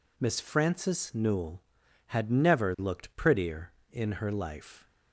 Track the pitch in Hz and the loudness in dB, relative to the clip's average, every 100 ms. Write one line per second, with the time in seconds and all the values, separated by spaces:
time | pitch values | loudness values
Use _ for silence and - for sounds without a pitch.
0 | _ _ 123 - - 151 160 175 190 175 | _ _ -2 -2 -2 2 2 0 -2 -4
1 | - 113 110 98 80 90 _ _ _ _ | -6 -2 0 0 -2 -10 _ _ _ _
2 | _ 117 107 127 160 151 101 90 95 87 | _ -4 2 4 6 4 2 0 -4 -4
3 | - - 165 117 85 78 87 _ _ 127 | -10 0 4 4 2 -6 -12 _ _ -6
4 | 107 95 107 104 82 76 - - _ _ | -4 -2 -4 -4 -6 -10 -16 -20 _ _
5 | _ | _